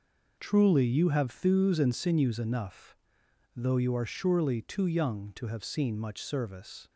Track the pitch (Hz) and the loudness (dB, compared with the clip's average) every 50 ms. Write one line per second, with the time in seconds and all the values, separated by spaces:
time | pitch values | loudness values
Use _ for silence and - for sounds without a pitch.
0 | _ _ _ _ _ _ _ _ - - - 208 208 202 175 139 127 120 120 147 | _ _ _ _ _ _ _ _ -6 2 4 6 6 6 6 4 4 4 2 2
1 | 175 175 143 147 139 120 - - - 185 190 190 190 196 180 156 143 127 123 - | 2 2 2 0 0 -2 -6 -2 0 2 2 4 2 2 2 2 2 2 0 0
2 | - 175 170 156 139 123 110 113 117 110 123 120 104 95 - - - - - _ | -2 0 2 2 2 2 0 -2 -4 -4 -2 -4 -4 -6 -10 -16 -20 -20 -20 _
3 | _ _ _ _ _ _ _ _ _ _ _ 123 117 131 131 127 123 123 123 120 | _ _ _ _ _ _ _ _ _ _ _ -4 -2 0 0 2 0 0 0 -2
4 | 120 - - - - 185 180 175 160 139 123 113 - - - 196 190 175 160 165 | -4 -4 -6 -2 0 2 2 2 2 0 0 -2 -4 -6 -4 -2 -2 0 0 0
5 | 156 127 107 101 101 104 - - 123 107 113 107 - - - 156 143 123 107 104 | 0 0 -2 -4 -8 -10 -10 -8 -8 -6 -6 -8 -8 -6 -4 -2 -2 -2 -2 -4
6 | 113 110 - - - - - 135 120 98 98 92 92 - - - - _ _ | -4 -6 -8 -10 -8 -6 -4 -4 -4 -6 -8 -14 -14 -16 -18 -20 -20 _ _